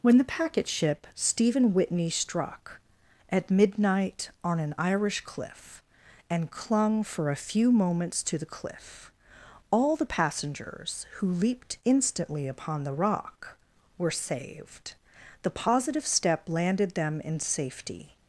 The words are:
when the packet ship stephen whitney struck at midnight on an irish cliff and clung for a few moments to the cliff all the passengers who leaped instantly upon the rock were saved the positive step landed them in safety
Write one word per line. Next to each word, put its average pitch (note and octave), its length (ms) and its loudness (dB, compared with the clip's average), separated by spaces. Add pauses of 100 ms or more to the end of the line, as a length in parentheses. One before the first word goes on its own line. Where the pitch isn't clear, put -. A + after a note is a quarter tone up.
when A#3+ 160 8
the C4+ 60 8
packet D#4+ 440 -2
ship - 460 0
stephen A#3 600 2
whitney F3 360 2
struck - 720 -6 (500)
at F#3 220 0
midnight G3 800 2 (120)
on E3+ 160 0
an D3+ 180 -2
irish G3 420 0
cliff - 640 -12 (480)
and E3+ 200 -2
clung G#3+ 540 0
for D3+ 260 -2
a C#3+ 60 0
few A3+ 340 2
moments F3 540 2
to - 140 -4
the D#3 80 -6
cliff - 680 -14 (580)
all C#4+ 280 4
the D#4+ 80 0
passengers - 1000 -6 (120)
who F#3+ 120 0
leaped G#3+ 540 -2
instantly E3+ 640 0
upon C#3+ 360 -6
the C#3 100 -4
rock - 640 -4 (400)
were E3+ 120 0
saved - 840 -8 (480)
the F#3 80 0
positive B3+ 560 0
step - 420 0
landed F3+ 460 0
them D#3 280 -2
in D#3+ 160 -4
safety - 800 -8 (120)